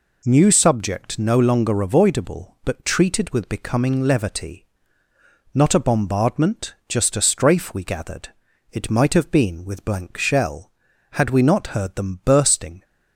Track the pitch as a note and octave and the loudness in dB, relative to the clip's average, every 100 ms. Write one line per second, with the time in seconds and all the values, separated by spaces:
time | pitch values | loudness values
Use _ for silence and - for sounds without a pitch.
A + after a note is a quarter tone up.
0 | _ _ A#2+ C3+ G3+ G3 F3 B2 G2+ F2+ | _ _ 2 4 6 6 2 2 -4 -8
1 | - - G#2+ B2 A#2+ B2 A2 G2+ G2 C3+ | -10 -4 0 2 4 2 0 0 2 2
2 | G3+ C3+ F2 - - _ - - - - | 2 0 -8 -12 -14 _ -8 -6 -4 0
3 | F#3 - F3 B2 - G#2 - B2 B2+ C3 | 0 0 -4 -4 -4 -8 -4 -2 -2 0
4 | C3 B2+ G#2 - D#2 D#2+ _ _ _ _ | 0 0 -2 -8 -14 -16 _ _ _ _
5 | _ _ _ _ _ B2+ D3+ C3+ B2 A2+ | _ _ _ _ _ 0 2 2 2 0
6 | G2 G2+ A#2 - D#3+ A3+ - _ _ B2 | 0 0 -2 0 -2 -2 -12 _ _ -4
7 | - G#2+ - - C3 F3 - G2 F2+ E2+ | -4 -2 -2 2 2 2 -2 -10 -8 -10
8 | - D#2+ - _ _ _ _ A2 - A2 | -10 -14 -16 _ _ _ _ -10 -2 2
9 | D3 F3+ - D#3+ G2+ E2+ F#2 F#2+ - F#2+ | 4 2 2 0 0 -4 -12 -8 -6 -6
10 | F2+ - - C#3 F#2 D2 - _ _ _ | -8 -6 -2 0 -2 -8 -16 _ _ _
11 | _ - B2+ C3 C3 G#3 - A2 F#2+ - | _ -4 0 4 4 2 -2 -6 -6 -6
12 | G2 F#2 - C#3 C3+ - E2 E2+ _ _ | -8 -4 2 4 4 -2 -6 -16 _ _
13 | _ | _